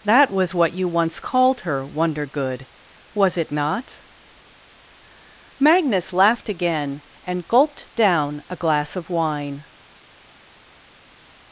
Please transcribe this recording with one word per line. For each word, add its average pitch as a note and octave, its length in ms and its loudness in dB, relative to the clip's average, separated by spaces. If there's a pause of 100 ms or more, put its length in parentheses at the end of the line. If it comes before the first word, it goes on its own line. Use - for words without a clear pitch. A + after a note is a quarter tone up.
that B3 280 4
was F#3+ 220 -2
what E3+ 200 2
you F#3 140 -4
once E3 320 -2
called B3+ 440 0
her, C#3 240 -4
Wondergood, C#3+ 800 -4 (480)
was F#3+ 240 2
it E3+ 140 -4
not?" D3+ 480 -4 (1600)
Magnus C#4+ 540 2
laughed G3+ 340 2
again D#3+ 540 -2 (240)
and F3+ 240 -4
gulped - 460 0
down D3+ 540 2
a F3 60 -4
glass D3+ 400 -2
of F3 140 -6
wine. D3+ 560 -4 (1900)